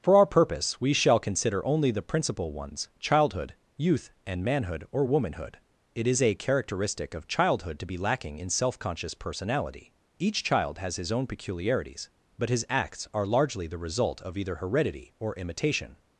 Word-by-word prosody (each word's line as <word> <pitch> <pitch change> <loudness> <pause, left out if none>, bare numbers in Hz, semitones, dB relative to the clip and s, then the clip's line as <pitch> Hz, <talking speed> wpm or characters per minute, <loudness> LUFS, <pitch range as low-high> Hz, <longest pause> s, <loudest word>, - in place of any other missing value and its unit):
For 185 +2 +7
our 200 0 +11
purpose, 165 -8 +3
we 135 +3 +3
shall 115 -4 +7
consider 100 0 0
only 140 -1 +3
the 105 -3 -3
principal 155 - -2
ones, 70 0 -7
childhood, 150 -1 +3 0.2
youth, - - +1 0.2
and 90 -1 -4
manhood 105 - -1
or 140 +3 +2
womanhood. 150 +4 -1 0.3
It 115 0 -2
is 125 +1 +4
a 105 - +5
characteristic 105 -5 -1
of - - -10
childhood 80 - +1
to - - -7
be 90 0 -7
lacking 95 - -2
in 90 +1 -8
self 125 +8 +1
conscious - - -5
personality. - - -5 0.3
Each 210 +5 +1
child - - +1
has 90 -3 -4
his 90 +5 -3
own 130 +2 0
peculiarities, 100 -4 -3 0.3
but 120 0 -1
his 120 -2 +1
acts 135 +1 -1
are 105 -1 0
largely 110 - +1
the 85 - -8
result 85 -1 -1
of 95 0 -10
either 95 -3 -4
heredity 90 +2 -1
or 110 -1 -4
imitation. 95 - -2
105 Hz, 175 wpm, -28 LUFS, 90-135 Hz, 0.3 s, our